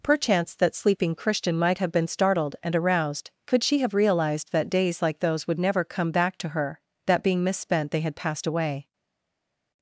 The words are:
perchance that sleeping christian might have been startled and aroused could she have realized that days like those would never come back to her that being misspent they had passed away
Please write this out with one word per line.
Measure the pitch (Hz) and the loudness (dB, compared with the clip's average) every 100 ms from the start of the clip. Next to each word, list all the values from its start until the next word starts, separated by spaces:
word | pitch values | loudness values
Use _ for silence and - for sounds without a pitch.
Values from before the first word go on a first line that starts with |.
perchance | - 294 - 185 165 | 2 0 2 0 0
that | - 180 | 0 0
sleeping | - 208 196 165 | 2 0 2 -2
christian | 165 - 208 - 165 | -2 -2 -2 -2 0
might | 170 185 | 0 0
have | 185 | 0
been | 170 165 | 0 -2
startled | - 190 185 147 - | 0 2 2 0 -4
and | 170 | -2
aroused | 165 180 180 151 147 - _ | 0 2 2 0 -4 -12 _
could | - 247 | 0 0
she | - 285 | 2 0
have | 254 | 2
realized | 202 208 175 151 151 - | 2 2 2 0 -2 -2
that | 165 - | -2 0
days | 185 185 170 | 0 0 0
like | 165 156 | -2 0
those | 170 160 - | -2 -2 -2
would | 160 | 0
never | 180 190 | 0 0
come | 170 - 165 | -2 -2 0
back | 165 180 _ | 0 -2 _
to | 160 | -6
her | 156 139 - _ _ | -4 -4 -6 _ _
that | - 175 | 0 0
being | 196 180 | 2 0
misspent | 180 196 - 170 147 | 0 -4 -2 -2 0
they | 156 | -2
had | 156 | -4
passed | - 165 156 170 | -4 -6 -4 -4
away | 165 160 143 - _ _ _ _ _ _ _ _ _ | -2 -4 -6 -12 _ _ _ _ _ _ _ _ _